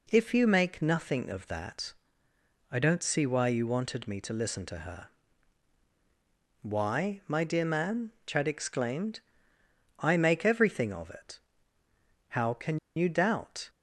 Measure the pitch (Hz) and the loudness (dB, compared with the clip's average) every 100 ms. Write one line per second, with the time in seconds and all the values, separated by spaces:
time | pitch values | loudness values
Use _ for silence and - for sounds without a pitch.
0 | - 220 220 240 240 185 180 - 156 165 | 4 2 4 4 6 6 2 0 0 0
1 | - 135 - 95 - 82 110 - - - | 0 -4 -2 -8 -6 -8 -8 -10 -12 -12
2 | _ _ _ _ _ _ _ 123 151 175 | _ _ _ _ _ _ _ 0 2 2
3 | - - 135 127 123 120 117 123 123 123 | 0 0 2 2 2 2 2 0 -2 -6
4 | 110 98 - 113 113 - 90 87 85 87 | -6 -8 -6 -4 -4 -4 -8 -10 -10 -12
5 | - _ _ _ _ _ _ _ _ _ | -18 _ _ _ _ _ _ _ _ _
6 | _ _ _ _ _ _ 110 104 104 123 | _ _ _ _ _ _ -4 0 0 0
7 | 196 202 - 151 165 165 165 156 170 233 | -2 -6 -4 -2 0 0 0 0 0 -4
8 | 226 _ - 151 151 147 - 143 120 139 | -6 _ -4 -2 -2 -4 -6 -2 -2 -2
9 | 214 220 _ _ _ _ _ _ _ - | -4 -8 _ _ _ _ _ _ _ -4
10 | 151 175 160 165 208 226 220 - 110 87 | 2 4 4 4 2 4 2 2 -4 -4
11 | - - - - _ _ _ _ _ _ | -10 -14 -18 -20 _ _ _ _ _ _
12 | _ _ _ 131 117 120 - 156 _ - | _ _ _ -2 -2 -2 -4 -4 _ -2
13 | 175 160 196 226 - - - _ | 0 4 2 2 -4 -14 -14 _